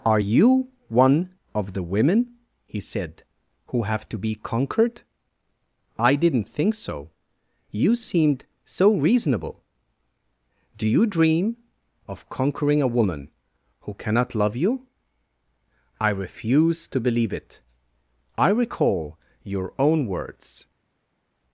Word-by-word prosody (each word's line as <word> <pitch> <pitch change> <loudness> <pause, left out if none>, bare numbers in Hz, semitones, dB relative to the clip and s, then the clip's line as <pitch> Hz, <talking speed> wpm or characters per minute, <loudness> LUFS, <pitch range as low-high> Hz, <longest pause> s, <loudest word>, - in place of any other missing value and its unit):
"Are 110 -1 +4
you 245 - +4 0.2
one 140 +10 +3 0.2
of 100 -3 -4
the 95 - -4
women," 185 - +1 0.3
he 105 - -7
said, 90 -6 -4 0.4
"who 120 - -1
have 110 0 -4
to 110 - -7
be 110 +2 -3
conquered? 175 - -1 1.0
I 120 +5 +4
didn't 140 -9 +1
think 150 - 0
so. 80 - -4 0.6
You 195 - +2
seemed 160 - +1 0.2
so 205 +3 +5
reasonable." 175 - 0 1.2
"Do 110 -1 -2
you 210 - +4
dream 175 +4 +2 0.5
of - - -12
conquering 145 +2 0
a 125 -3 0
woman 90 - -1 0.5
who 105 - -9
cannot 115 +5 -1
love 105 0 0
you?" 245 - -1 1.1
"I 105 -1 +2
refuse 145 - 0
to 130 - -2
believe 120 -3 0
it. - - -10 0.8
I 160 - +4
recall 140 - 0 0.2
your 95 -1 -6
own 150 0 +3
words." 95 -4 -7
130 Hz, 115 wpm, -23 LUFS, 105-175 Hz, 1.2 s, so